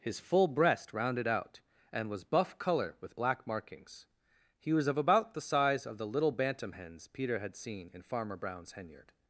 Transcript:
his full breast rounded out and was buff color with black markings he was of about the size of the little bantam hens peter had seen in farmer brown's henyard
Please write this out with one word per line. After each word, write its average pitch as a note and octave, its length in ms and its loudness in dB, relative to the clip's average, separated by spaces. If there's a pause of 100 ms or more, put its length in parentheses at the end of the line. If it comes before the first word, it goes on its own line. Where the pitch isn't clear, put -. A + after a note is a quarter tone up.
his A2 180 -6
full F#3 280 4
breast D3 460 2
rounded A#2+ 340 0
out - 340 -2 (320)
and A2 160 -4
was G#2 140 -6
buff - 360 2
color B2+ 440 0
with - 160 -12
black B2 320 -2
markings - 600 -8 (520)
he D#3 140 -2
was D3+ 140 4
of C#3+ 100 2
about F3+ 360 4
the D#3 80 -6
size C#3 460 2
of A2+ 100 -8
the G#2+ 100 -4
little D3 240 2
bantam C3 440 -2
hens E2 340 -14
peter A#2+ 320 -2
had G2+ 160 -6
seen F#2+ 380 -10
in F2+ 80 -14
farmer A2 340 -4
brown's F2+ 380 -8
henyard D#2+ 400 -16 (160)